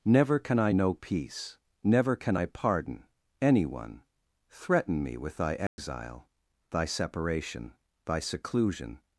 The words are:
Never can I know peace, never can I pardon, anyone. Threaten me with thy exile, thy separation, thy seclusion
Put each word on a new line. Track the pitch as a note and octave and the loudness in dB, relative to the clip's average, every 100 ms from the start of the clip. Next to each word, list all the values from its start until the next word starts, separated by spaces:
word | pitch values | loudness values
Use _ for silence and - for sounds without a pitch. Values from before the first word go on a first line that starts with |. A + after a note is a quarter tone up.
Never | G#2+ B2+ C#3 D3 | 6 6 6 2
can | - A#2 | 2 2
I | G#2+ | 4
know | F#2+ F#2 | 4 2
peace, | F2 - F2+ C2+ - - - _ _ | 0 -4 -4 -4 -12 -14 -16 _ _
never | G2+ A#2+ B2+ | 4 4 4
can | A#2+ - | 0 0
I | F#2 F2 | 0 -2
pardon, | - A#2 F2+ C2 A1 - _ _ _ | -2 0 0 -2 -12 -16 _ _ _
anyone. | C3+ B2 D2+ B1 A1+ A#1 _ _ _ _ _ | 4 4 2 -4 -12 -16 _ _ _ _ _
Threaten | - - F3 - D#2 | -18 0 0 2 -2
me | C#2 A#1+ | -2 -6
with | D2 - | -10 -4
thy | D#2+ | -4
exile, | D#2 G2 - - B1 A#1 A#1+ _ _ _ _ _ | -2 -6 -6 -10 -10 -10 -14 _ _ _ _ _
thy | E2 | -4
separation, | E2 - E2 E2+ E2 D#2+ - - A#1 - _ _ | -2 -4 -4 -2 -2 -2 -4 -12 -14 -16 _ _
thy | - D#2+ | -6 -4
seclusion | - F2 - A#2+ G#2+ D#2+ A#1+ A#1+ _ | -4 -8 -4 0 0 -2 -10 -14 _